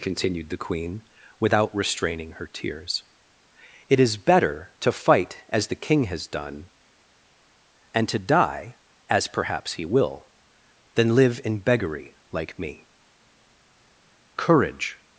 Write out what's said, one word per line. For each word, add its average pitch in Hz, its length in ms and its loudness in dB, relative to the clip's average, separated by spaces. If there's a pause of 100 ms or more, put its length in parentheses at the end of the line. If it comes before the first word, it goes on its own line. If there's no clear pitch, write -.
continued 87 480 -4
the 87 80 -6
queen, 87 460 -6 (360)
without 107 340 2
restraining 82 580 -4
her 87 160 -12
tears, - 560 -8 (840)
"it 131 120 6
is 113 180 6
better 92 640 2
to 123 120 2
fight - 580 0
as 107 180 0
the - 160 -8
king 151 220 2
has 85 220 -8
done, 73 420 -10 (1200)
and 113 140 2
to 113 100 -4
die, 98 580 0 (320)
as 104 200 2
perhaps - 460 -6
he 85 100 -8
will, 80 460 0 (680)
than 117 200 4
live 123 300 4
in 107 140 -2
beggary 90 560 -2 (160)
like 80 280 -8
me." 78 280 -10 (1500)
"Courage 90 640 0 (180)